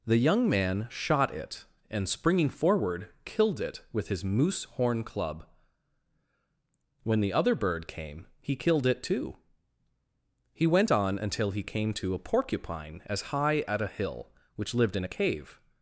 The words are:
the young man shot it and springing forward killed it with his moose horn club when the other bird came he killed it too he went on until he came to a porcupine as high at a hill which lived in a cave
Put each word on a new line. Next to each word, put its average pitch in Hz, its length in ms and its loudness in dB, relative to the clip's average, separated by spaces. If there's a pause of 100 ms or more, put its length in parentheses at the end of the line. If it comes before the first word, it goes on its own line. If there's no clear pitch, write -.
the 113 120 2
young 190 320 4
man 98 400 2
shot - 420 0
it - 340 -10 (240)
and 98 200 -2
springing 170 400 2
forward 110 600 0 (140)
killed 202 380 0
it 78 200 -4 (120)
with 107 140 -2
his 90 180 -4
moose 120 380 2
horn 120 400 -2
club 82 440 -6 (1600)
when 110 160 2
the 101 140 2
other 185 200 4
bird 90 340 -2
came 78 400 -12 (140)
he 139 140 -2
killed 151 320 2
it 127 160 2
too - 340 -4 (1160)
he - 140 2
went 185 240 4
on 98 280 4
until 101 340 -2
he 98 120 -4
came 107 300 -2
to 92 200 -2
a 90 40 -2
porcupine 85 880 -4
as - 280 -6
high 147 340 2
at 104 140 0
a 101 60 -2
hill 73 400 -6 (280)
which - 180 -6
lived 113 220 4
in 92 80 0
a 92 60 -4
cave 90 520 -4 (220)